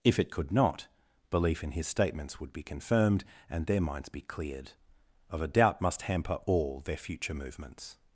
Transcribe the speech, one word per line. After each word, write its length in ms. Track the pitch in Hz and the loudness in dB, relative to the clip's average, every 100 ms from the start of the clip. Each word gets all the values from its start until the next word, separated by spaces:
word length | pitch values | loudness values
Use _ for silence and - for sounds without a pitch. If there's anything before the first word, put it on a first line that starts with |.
If 160 | 123 - | 4 4
it 120 | 85 | 0
could 200 | - 73 | -2 0
not, 360 | 107 113 73 - _ _ _ _ | 4 4 2 -16 _ _ _ _
belief 340 | 87 85 82 | 2 2 2
in 80 | 76 | -4
his 160 | 82 80 | -4 -4
statements 520 | - 92 78 71 - | 0 0 0 -10 -10
would 120 | 65 | -10
be 120 | - | -10
confirmed 600 | - 73 - 117 107 98 - - - | -10 -10 0 4 6 4 0 -20 -8
and 160 | 82 | -4
their 160 | 80 101 | 0 2
minds 280 | 80 71 - | 2 -2 -8
be 120 | 71 | -12
cleared 500 | - - 76 67 67 - _ - _ _ _ | -10 -8 -8 -8 -14 -20 _ -20 _ _ _
of 100 | 82 | -4
a 60 | 78 | 2
doubt 340 | 113 110 - | 6 6 4
must 220 | 92 - | 0 0
hamper 360 | - 90 80 87 | -2 -2 -2 -4
all 360 | - 90 71 67 | 2 2 2 -4
their 160 | 73 76 | -6 -8
future 360 | - 85 - | -6 -8 -8
movements. 640 | 78 69 - 65 - - - _ | -8 -8 -12 -14 -14 -18 -18 _